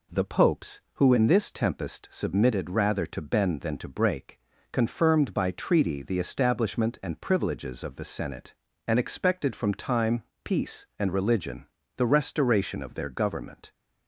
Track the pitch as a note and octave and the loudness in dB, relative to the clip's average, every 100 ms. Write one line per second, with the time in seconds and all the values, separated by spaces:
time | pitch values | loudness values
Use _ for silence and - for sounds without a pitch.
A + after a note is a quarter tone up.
0 | _ F#2 F#2+ - C3 D2+ - - _ - | _ -2 -2 4 4 4 -8 -16 _ 2
1 | C3+ B2 A2+ F#3+ - - G2+ - D2 - | 4 6 6 4 2 -2 0 0 -6 -8
2 | - - G2 F2+ A#2+ G#2+ E2 G2 G#2 G2 | -14 -6 -2 4 4 2 -2 0 2 2
3 | E2 - D2+ A2 F#2+ D2+ D#2+ D2 D2+ E2 | -2 -6 -2 2 2 0 -4 -6 -8 0
4 | A2 C#2+ - _ _ _ _ - A#2 - | 0 0 -8 _ _ _ _ -2 -2 2
5 | D#3+ D#3 C3 G#2 F#2 - - E3+ G#2 C#2 | 2 4 2 0 -2 -4 0 2 2 -2
6 | C2+ F2+ F2 - B2+ B2 A2+ - A2+ - | -2 -2 -2 0 0 2 -2 0 -2 -2
7 | F#2 D#2 - F#3 G2 D2 C2+ B1 D#2 C2+ | -6 -6 -2 0 0 -2 -6 -8 -10 -8
8 | D2+ - D2+ B1 - _ _ _ - A#2 | -8 -6 -6 -6 -14 _ _ _ -2 -2
9 | B2 - F3+ F3+ C3+ - G#2 G2 - B2 | 0 -2 -2 0 -4 -2 -2 -2 -2 0
10 | A2+ A#2 _ _ - D#3+ - - - _ | 0 -2 _ _ -4 -2 -2 -10 -16 _
11 | G2 F#2+ G2+ A2+ C#2+ B1 - _ _ - | 0 0 2 0 -2 -10 -14 _ _ -2
12 | A#2+ D3 - - B2+ G#2+ F#2 - C2 - | 2 2 0 0 2 2 0 -6 -8 -6
13 | C#2+ B1+ G#2 D2+ A1 - - _ _ _ | -8 -2 -2 -2 -10 -14 -20 _ _ _